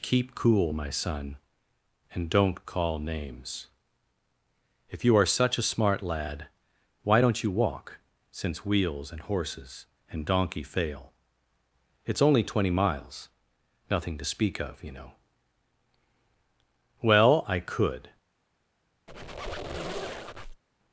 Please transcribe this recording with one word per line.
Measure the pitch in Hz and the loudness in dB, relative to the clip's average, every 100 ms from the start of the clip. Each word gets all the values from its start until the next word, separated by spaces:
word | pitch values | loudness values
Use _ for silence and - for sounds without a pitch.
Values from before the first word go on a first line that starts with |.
"Keep | - 127 123 | 2 0 0
cool, | - 120 107 82 | 2 4 4 2
my | 78 73 | -2 -4
son, | - 90 73 71 69 _ _ _ _ _ _ _ | -4 -4 -4 -6 -10 _ _ _ _ _ _ _
and | - 82 | -6 0
don't | 101 98 87 - | 2 2 0 -6
call | 92 85 78 | -2 -2 -2
names. | 76 78 71 62 - - - _ _ _ _ _ _ _ _ _ _ _ _ | -4 -6 -8 -12 -12 -14 -14 _ _ _ _ _ _ _ _ _ _ _ _
If | - | 0
you | 120 107 | 6 6
are | 92 | 6
such | - 127 - | 2 2 2
a | - | -2
smart | - 107 98 | 2 2 2
lad, | 90 80 76 76 - _ _ _ _ _ | -2 -4 -6 -8 -14 _ _ _ _ _
why | 101 110 | 4 6
don't | 127 107 | 6 2
you | 107 | -2
walk, | 95 113 65 - - _ _ _ | 0 -2 -2 -14 -20 _ _ _
since | - 92 78 101 | -6 -6 -4 0
wheels | 101 90 71 71 | 0 0 -4 -10
and | 82 | -12
horses | - 98 78 - 67 - - _ _ | -4 -4 -2 -8 -14 -18 -20 _ _
and | 80 78 | -8 0
donkey | 92 87 80 | 2 2 -4
fail. | 71 95 78 73 69 _ _ _ _ _ _ _ _ _ - | -4 -2 -2 -4 -16 _ _ _ _ _ _ _ _ _ -6
It's | 107 | 2
only | 147 135 | 4 4
twenty | - 110 98 | 2 0 2
miles, | 90 95 71 - - - _ _ _ _ _ _ | 2 2 -2 -10 -18 -20 _ _ _ _ _ _
nothing | 92 85 76 | -2 -2 -6
to | 80 | -8
speak | - 104 - | -2 -2 -2
of, | 71 - | -8 -8
you | 76 | -14
know." | 67 67 _ _ _ _ _ _ _ _ _ _ _ _ _ _ _ _ _ _ _ | -14 -18 _ _ _ _ _ _ _ _ _ _ _ _ _ _ _ _ _ _ _
"Well, | 113 107 117 156 - | 6 8 8 6 2
I | 92 | -4
could | - - 90 65 - _ _ _ _ _ _ _ _ _ - - - - - - - - - 392 381 - - - - - _ _ _ | -2 0 0 0 -14 _ _ _ _ _ _ _ _ _ -20 -16 -14 -10 -8 -8 -8 -8 -8 -8 -8 -10 -14 -14 -14 -16 _ _ _